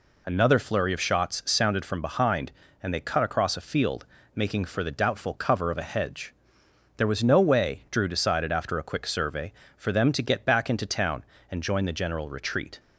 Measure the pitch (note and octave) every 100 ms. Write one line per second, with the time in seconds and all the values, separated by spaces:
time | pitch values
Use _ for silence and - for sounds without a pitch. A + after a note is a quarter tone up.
0 | _ _ - F2+ A#2+ C3 - G#2+ F#2 F2+
1 | - F2+ F2 - - - A2 G2 - -
2 | D#2+ - B2 F2 - - - _ F#2+ E2+
3 | - D3+ A#2 - F#2+ - - D3+ G#2+ B1+
4 | - - _ - G#2 G#2 F2+ - E2 C#2+
5 | G#2+ G#2 F#2 - - A#2 E2+ E2 D#2 A2+
6 | D#2 - - _ _ _ _ _ _ -
7 | A2 G#2+ A#2 D#3 F#3 B2+ E2+ C2+ - A#2
8 | F#2+ E2+ - E2 D#2+ E2 - E2 - -
9 | - - D2+ D#2 D2+ - - _ - G2+
10 | B2+ C#3+ A#2 A#2+ - A#2 - A2+ G2 -
11 | F2+ C#2 - - _ F2+ D#2 G2 F#2 D#2+
12 | F2 E2 D2+ C#2 - G2+ - - _